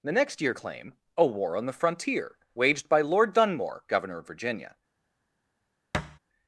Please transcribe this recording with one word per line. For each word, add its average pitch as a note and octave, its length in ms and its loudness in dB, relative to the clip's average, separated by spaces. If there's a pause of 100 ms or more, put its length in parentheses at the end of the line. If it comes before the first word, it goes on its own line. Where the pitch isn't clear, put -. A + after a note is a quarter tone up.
The - 80 -6
next C4 300 -2
year C3 140 0
claim E2+ 400 -12 (240)
a E3 80 6
war G2 320 -2
on A#2 80 -4
the C3 80 -6
Frontier, F3 640 -2 (180)
waged C3+ 320 2
by D3+ 140 6
Lord F#3+ 320 2
Dunmore, F#3+ 540 2
Governor F2+ 320 -2
of D#2 80 -16
Virginia. E2+ 500 -8 (1700)